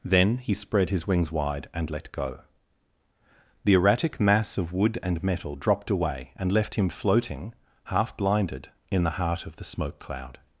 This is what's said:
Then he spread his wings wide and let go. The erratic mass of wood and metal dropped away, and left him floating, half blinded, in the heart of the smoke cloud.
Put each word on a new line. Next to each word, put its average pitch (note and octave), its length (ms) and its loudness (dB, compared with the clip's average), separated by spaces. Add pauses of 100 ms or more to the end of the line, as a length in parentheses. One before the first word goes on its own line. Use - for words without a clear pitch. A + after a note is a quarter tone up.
Then F#2 340 4
he B2+ 160 -4
spread G2 360 0
his F2+ 160 -2
wings F2 260 2
wide D2 420 -4
and D#2 180 -4
let D2+ 200 -8
go. C2+ 280 -6 (1200)
The G2+ 100 6
erratic G2 460 4
mass G#2 380 2
of F2 160 -2
wood G#2 300 2
and E2+ 200 0
metal E2+ 320 -2
dropped - 360 0
away, D#2 440 -2
and F#2 160 -2
left G#2+ 240 0
him F#2+ 140 2
floating, G2+ 640 -2 (320)
half F#2+ 320 -2
blinded, G2 520 0 (200)
in F#2 140 2
the E2 140 0
heart E2+ 280 -2
of D#2+ 120 -12
the - 60 -10
smoke - 360 -4
cloud. C2 420 -10 (180)